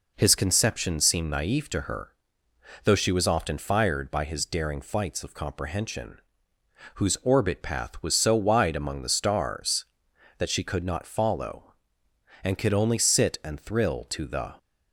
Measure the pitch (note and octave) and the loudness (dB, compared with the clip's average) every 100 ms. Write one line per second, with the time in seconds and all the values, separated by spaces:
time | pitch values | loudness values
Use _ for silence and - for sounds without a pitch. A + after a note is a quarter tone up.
0 | _ - G#2+ - F#2+ - A2+ - - D#2 | _ 2 4 4 4 4 2 0 -4 2
1 | - F2 D#2+ C#2+ D#2+ C#3+ - E2+ - G#1+ | 2 2 -2 -2 0 -2 -2 -6 -4 -8
2 | G1+ _ _ _ _ _ - - - G2 | -10 _ _ _ _ _ -20 -2 4 4
3 | - F2+ F#2 E2 - D2+ - G2+ G#2+ C#2 | 4 2 2 0 0 -6 0 2 2 0
4 | C#2 D2+ D2+ D#2 - E2+ D2+ C#2+ - G#2+ | -2 -4 -4 -6 -4 -2 -2 -6 -4 -4
5 | F#2+ - - - D2 - D2 G2 A2 - | -4 -8 -12 -8 -8 -6 -6 -6 -6 -8
6 | - - _ _ _ _ _ _ - - | -12 -18 _ _ _ _ _ _ -20 -2
7 | G2 - B2+ C3+ F#2+ D2+ - C#2 A#1 - | 0 0 4 4 4 -4 -4 -6 -6 -8
8 | E2 - A2 A2+ G2+ A2+ F2 D2 D2 C#2 | -2 2 4 4 4 4 4 0 -4 -6
9 | B1+ - G#2 G2+ B1+ G#1 - - - _ | -2 0 0 0 -2 -4 -4 -4 -6 _
10 | _ _ - _ F2 - F2+ F#2 F2+ E2 | _ _ -20 _ -2 -2 -2 -2 -2 -4
11 | - - A2 D#2+ A#1 - _ _ _ _ | -4 0 0 0 -6 -10 _ _ _ _
12 | _ _ _ - F#2+ F#2+ G#2+ G2+ A2 A#2 | _ _ _ -6 -4 0 2 2 2 2
13 | - - G#2 - D#2 D2+ - A2+ G2+ B1+ | 2 4 2 0 -10 -10 -4 0 0 -2
14 | - - C2+ C#2 A#1 - _ _ _ | -6 -8 -4 -6 -6 -12 _ _ _